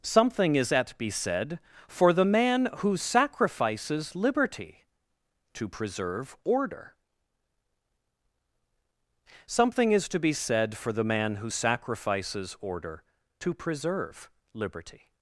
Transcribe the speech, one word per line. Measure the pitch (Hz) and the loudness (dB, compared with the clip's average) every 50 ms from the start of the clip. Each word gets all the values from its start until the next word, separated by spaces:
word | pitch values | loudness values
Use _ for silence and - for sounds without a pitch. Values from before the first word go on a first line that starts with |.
Something | - - - 220 233 254 - - 190 160 147 | -8 6 6 6 6 6 2 2 2 4 4
is | 139 127 - | 2 2 4
at | 151 131 123 - - | 2 2 2 0 -6
be | - 117 107 | -6 -6 -4
said | - - - 98 87 90 107 143 175 165 _ _ - - - | -4 -4 -4 -2 -2 -2 -2 -4 -8 -12 _ _ -20 -20 -20
for | - - - 180 175 | -20 2 4 6 6
the | 170 180 185 | 6 6 4
man | 196 208 220 240 247 247 254 254 - - | 4 4 4 4 2 2 0 0 -2 -4
who | - - 208 196 | -2 0 0 0
sacrifices | 170 - - - 240 277 285 - - 220 180 - - 120 110 110 107 - - 151 151 156 - - | 0 -2 2 2 2 2 2 2 0 0 0 2 0 0 0 0 -4 -4 -4 -4 -4 -4 -6 -6
liberty | 175 202 269 262 302 - 151 - - 95 80 - _ _ _ _ _ _ _ _ _ _ _ _ _ _ _ _ | -2 -2 0 2 0 -2 -2 -2 -10 -12 -14 -16 _ _ _ _ _ _ _ _ _ _ _ _ _ _ _ _
to | - 113 98 | -8 -8 -8
preserve | - - 110 101 92 - 95 90 90 107 135 - - _ _ | -6 -6 -8 -6 -4 -4 -4 -4 -4 -6 -8 -10 -16 _ _
order. | - 233 269 277 202 - - - - _ _ _ _ _ _ _ _ _ _ _ _ _ _ _ _ _ _ _ _ _ _ _ _ _ _ _ _ _ _ _ _ _ _ _ _ _ _ _ _ _ _ _ _ _ _ _ - - - - | 0 0 0 0 -2 -6 -12 -16 -20 _ _ _ _ _ _ _ _ _ _ _ _ _ _ _ _ _ _ _ _ _ _ _ _ _ _ _ _ _ _ _ _ _ _ _ _ _ _ _ _ _ _ _ _ _ _ _ -20 -20 -20 -16
Something | - - - 240 247 - - 240 220 | -2 2 4 4 4 4 2 4 4
is | 214 202 - - | 4 2 2 0
to | - 175 | -4 0
be | 156 160 | 0 0
said | 147 - - - 120 110 110 110 107 | 0 0 -2 0 2 2 2 0 -2
for | - - 120 | -6 -4 -4
the | 107 110 110 | -2 0 0
man | 110 110 107 107 107 104 | 2 2 0 0 -2 -2
who | 98 110 | -4 -6
sacrifices | 113 - - - 117 120 120 - - 117 - - 107 101 98 95 - - 101 95 90 - - | -8 -6 0 0 0 0 0 -4 -8 -8 -6 -2 -2 -2 -2 -4 -6 -6 -6 -8 -8 -10 -10
order | - 98 90 87 80 82 80 - _ _ _ _ _ _ _ _ | -8 -6 -6 -6 -8 -10 -12 -14 _ _ _ _ _ _ _ _
to | - 180 170 | -6 -6 -6
preserve | - - 170 160 143 147 165 185 190 120 80 - - - - _ _ _ _ _ | -4 -6 -6 -6 -4 -4 -4 -4 -4 -6 -8 -10 -18 -20 -20 _ _ _ _ _
liberty. | 113 107 95 - 82 - - - - _ _ _ _ | -6 -6 -6 -6 -10 -14 -14 -20 -20 _ _ _ _